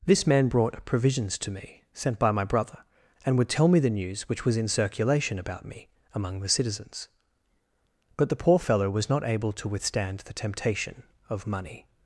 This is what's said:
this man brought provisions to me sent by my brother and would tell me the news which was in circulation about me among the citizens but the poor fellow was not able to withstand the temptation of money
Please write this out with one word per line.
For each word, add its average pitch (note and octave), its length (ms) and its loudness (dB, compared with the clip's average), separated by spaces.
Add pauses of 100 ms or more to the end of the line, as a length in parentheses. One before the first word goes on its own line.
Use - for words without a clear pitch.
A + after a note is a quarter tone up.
this F#3+ 200 4
man C#3 220 6
brought A#2 380 2
provisions B2+ 540 0
to - 120 -6
me - 320 -14 (100)
sent A#2+ 240 -4
by A2+ 140 4
my G#2 120 0
brother G#2+ 360 -2 (460)
and C3 120 2
would B2 120 2
tell D#3 180 4
me F3 120 6
the C3+ 100 4
news G2 340 -4
which - 220 -6
was A#2 120 2
in A2+ 100 -2
circulation A2+ 720 0
about F2+ 260 -8
me - 260 -16 (240)
among F#2+ 260 -4
the G2 100 -6
citizens - 580 -4 (1080)
but D3 120 2
the D3 60 0
poor F3 220 4
fellow G2+ 320 2
was G#2 200 -2
not C#3 140 0
able A2 300 -2
to - 140 -8
withstand G2 540 -4
the - 120 -16
temptation - 680 -4 (260)
of G2+ 160 -6
money F#2+ 400 -8 (200)